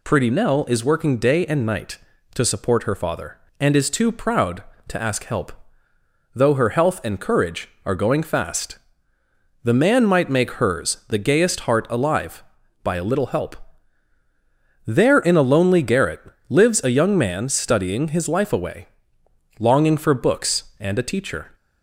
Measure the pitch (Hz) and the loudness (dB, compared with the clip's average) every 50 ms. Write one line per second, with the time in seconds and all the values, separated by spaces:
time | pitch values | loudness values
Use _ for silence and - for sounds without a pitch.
0 | _ - 151 143 127 113 120 175 233 - 139 147 147 - 120 113 113 139 156 160 | _ 2 2 2 4 2 2 0 0 2 0 0 0 0 -2 0 0 -2 -2 0
1 | - 156 131 110 117 120 143 170 185 165 151 147 113 110 107 85 - - - - | 0 -2 -2 2 2 2 2 2 0 -2 -2 -2 0 -2 -2 -4 -6 -12 -18 -20
2 | - _ _ _ _ _ _ - 123 - - 101 - - 120 113 - 117 98 - | -20 _ _ _ _ _ _ -2 -2 -2 -2 -4 0 0 0 0 0 -2 -4 -4
3 | - 85 82 82 73 73 - _ _ _ _ _ 139 143 143 143 139 - - - | -4 -6 -6 -8 -12 -16 -18 _ _ _ _ _ 0 2 2 2 0 0 -2 0
4 | 226 233 233 - - 226 233 190 104 90 87 95 - - - - _ - - - | 0 0 -2 -2 -6 -2 0 0 -2 -2 -4 -10 -14 -20 -20 -20 _ -10 -8 -6
5 | 113 110 101 - - - 120 95 80 - - - - - _ _ _ _ _ _ | -4 -4 -4 -6 -6 -6 -6 -6 -6 -8 -16 -20 -20 -20 _ _ _ _ _ _
6 | _ _ _ _ _ _ _ 117 135 147 143 131 123 104 - 165 165 185 175 - | _ _ _ _ _ _ _ 2 2 4 4 2 0 0 2 2 0 0 0 -2
7 | - 113 101 90 - - 233 185 101 85 82 - - - _ _ _ 98 95 85 | -6 -6 -6 -4 -4 -2 0 0 0 -2 -4 -12 -14 -14 _ _ _ -6 -4 -2
8 | 101 110 139 151 156 - - 135 92 82 82 - - - - _ _ _ _ _ | 0 0 0 0 -2 -2 -4 -4 -4 -4 -6 -8 -8 -10 -14 _ _ _ _ _
9 | _ _ _ _ _ _ _ _ _ _ _ _ - 117 117 127 151 190 233 262 | _ _ _ _ _ _ _ _ _ _ _ _ -2 0 2 2 4 4 4 4
10 | 233 202 185 180 165 135 135 127 123 - - - 127 101 87 76 73 - - - | 2 4 2 2 0 0 0 0 0 -2 -2 -2 0 0 0 -2 -6 -8 -8 -8
11 | _ _ 113 104 101 139 143 156 175 180 - - - - 117 113 110 - 117 120 | _ _ -6 -2 0 0 2 2 0 0 -2 -6 -2 0 -2 -2 -2 -4 -4 -4
12 | 131 151 151 95 80 82 - - - _ _ _ _ _ _ _ _ 101 92 87 | -2 -2 -2 -4 -4 -8 -14 -20 -20 _ _ _ _ _ _ _ _ -4 -4 -2
13 | 87 107 127 143 123 - - 151 104 - - - - - - _ _ _ _ _ | -2 -2 -2 -2 -2 -2 -4 -6 -6 -6 -12 -18 -20 -20 -20 _ _ _ _ _
14 | _ _ _ _ _ _ _ _ _ _ _ _ _ _ _ _ _ - 110 143 | _ _ _ _ _ _ _ _ _ _ _ _ _ _ _ _ _ 0 2 4
15 | 214 262 285 269 - 170 175 165 139 123 139 165 180 185 185 175 143 110 113 135 | 4 6 4 4 4 4 4 4 4 4 4 4 6 4 4 2 2 2 2 2
16 | 120 82 78 - _ - _ _ _ _ 113 160 214 247 214 - - 127 120 135 | 2 0 -2 -10 _ -20 _ _ _ _ 4 4 4 4 4 0 0 0 2 2
17 | 165 196 208 180 123 92 87 92 117 135 - - - - 123 104 92 90 95 117 | 2 2 2 0 0 0 -2 -4 -4 -4 -4 -6 0 0 0 0 0 -2 -2 -2
18 | 151 160 147 175 156 - 156 185 208 - - 95 87 82 82 - - _ _ _ | -4 -2 -2 -4 -2 -2 -2 -2 -2 -2 -2 -4 -4 -6 -10 -12 -18 _ _ _
19 | _ _ _ _ _ _ _ _ _ _ _ - 107 113 127 143 156 156 160 151 | _ _ _ _ _ _ _ _ _ _ _ 0 2 4 4 4 4 2 2 2
20 | - 160 143 120 - 151 80 - - - - - - - _ _ 107 98 98 120 | 2 0 0 2 2 -2 -2 0 -4 -6 -6 -6 -8 -12 _ _ -6 -4 -4 -4
21 | 120 - - 196 190 - - 78 76 - _ _ _ _ _ _ | -4 -4 -6 -6 -6 -8 -12 -12 -12 -14 _ _ _ _ _ _